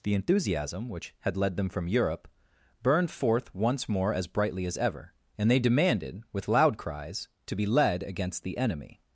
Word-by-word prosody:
The 105 - 0
enthusiasm 95 - 0
which 85 -7 -9
had - - -2
led 95 -2 0
them 95 -2 0
from 90 -2 -4
Europe, 120 +6 0 0.5
burned 150 +8 +3
forth 115 +2 0
once 120 +7 0
more 100 0 +1
as 90 -1 -2
brightly 95 0 -1
as 90 - -3
ever, - - -3 0.2
and 105 +1 +3
they 125 +2 +6
demanded, 120 - +2
with 100 -1 -5
loud - - +5
cries, 75 0 -7 0.2
to - - -5
be 105 - 0
led 105 -5 +3
against 90 -1 -5
the 95 - -6
enemy. 110 - -3
100 Hz, 185 wpm, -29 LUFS, 90-120 Hz, 0.5 s, they